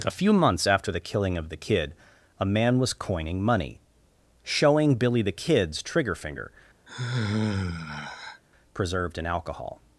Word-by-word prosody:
A -, -, -1 dB
few 205 Hz, +4 st, +3 dB
months 170 Hz, -8 st, +5 dB
after 100 Hz, -1 st, +3 dB
the -, -, -3 dB
killing 95 Hz, -4 st, -2 dB
of 80 Hz, -1 st, -7 dB
the 80 Hz, -, -11 dB
"Kid," 80 Hz, -, -1 dB, 0.5 s
a -, -, 0 dB
man 115 Hz, +5 st, +3 dB
was 130 Hz, -, +2 dB
coining 90 Hz, -1 st, -5 dB
money, 120 Hz, +3 st, 0 dB, 0.6 s
showing 150 Hz, -1 st, +5 dB
"Billy 120 Hz, -1 st, +2 dB
the 100 Hz, -2 st, -1 dB
Kid's" 80 Hz, +2 st, +1 dB
trigger -, -, -1 dB
finger, -, -, -10 dB, 2.2 s
preserved 90 Hz, -4 st, -3 dB
in 80 Hz, -, -5 dB
alcohol. 85 Hz, 0 st, -6 dB
100 Hz, 140 wpm, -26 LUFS, 85-125 Hz, 2.2 s, months